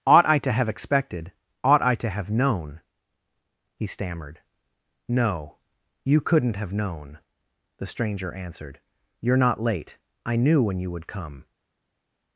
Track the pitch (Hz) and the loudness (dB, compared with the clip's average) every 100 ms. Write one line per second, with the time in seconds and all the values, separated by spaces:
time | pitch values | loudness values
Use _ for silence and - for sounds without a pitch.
0 | - 156 - 151 135 117 110 104 - 139 | 8 6 6 2 2 0 0 -4 -2 -2
1 | - 87 82 _ _ _ 131 147 120 120 | -2 -10 -10 _ _ _ 2 4 4 0
2 | 113 98 92 110 135 98 76 76 _ _ | -2 -4 -2 0 2 0 -4 -12 _ _
3 | _ _ _ _ _ _ _ _ 107 - | _ _ _ _ _ _ _ _ -6 -4
4 | 92 85 73 78 _ _ _ _ _ _ | -6 -6 -10 -14 _ _ _ _ _ _
5 | - 123 117 87 73 _ _ _ _ _ | -2 0 0 -2 -8 _ _ _ _ _
6 | 135 147 - 160 123 98 98 101 101 80 | 2 2 4 2 2 -2 -4 -2 -2 -4
7 | 71 76 _ _ _ _ _ _ 92 - | -10 -16 _ _ _ _ _ _ -10 -4
8 | 110 98 92 76 90 - 71 69 _ _ | -4 -2 -6 -6 -10 -10 -12 -14 _ _
9 | _ _ 117 127 127 - 117 92 - - | _ _ 2 4 2 2 -2 -2 -6 -20
10 | _ _ 117 117 135 160 110 92 90 87 | _ _ -2 2 4 4 4 0 -4 -6
11 | - 104 80 69 - _ _ _ _ _ | -8 -8 -8 -12 -18 _ _ _ _ _
12 | _ _ _ | _ _ _